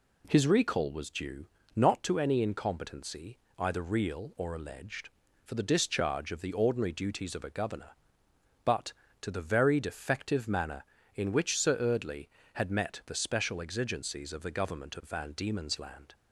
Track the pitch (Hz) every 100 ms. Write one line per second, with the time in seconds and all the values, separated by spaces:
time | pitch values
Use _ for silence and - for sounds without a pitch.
0 | _ _ - 151 139 214 247 92 73 76
1 | 71 - 71 67 78 _ _ - 123 -
2 | - 180 143 131 107 101 107 85 82 71
3 | 69 - 90 - _ - 92 90 85 113
4 | 95 76 123 - 85 82 73 67 104 -
5 | - _ _ _ - 113 101 165 - -
6 | 78 69 78 82 92 92 113 120 98 78
7 | 98 101 92 85 69 - 107 78 - -
8 | _ _ _ _ _ _ - 113 - -
9 | _ _ - 95 80 107 135 147 127 -
10 | - 131 - 139 110 101 80 71 - _
11 | _ - 98 117 175 - - 120 120 117
12 | 80 71 71 _ - - 95 101 98 -
13 | - 82 - 113 - 90 85 95 123 76
14 | 65 71 71 78 85 82 95 78 71 85
15 | - 85 73 73 101 104 76 - 71 67
16 | 71 - _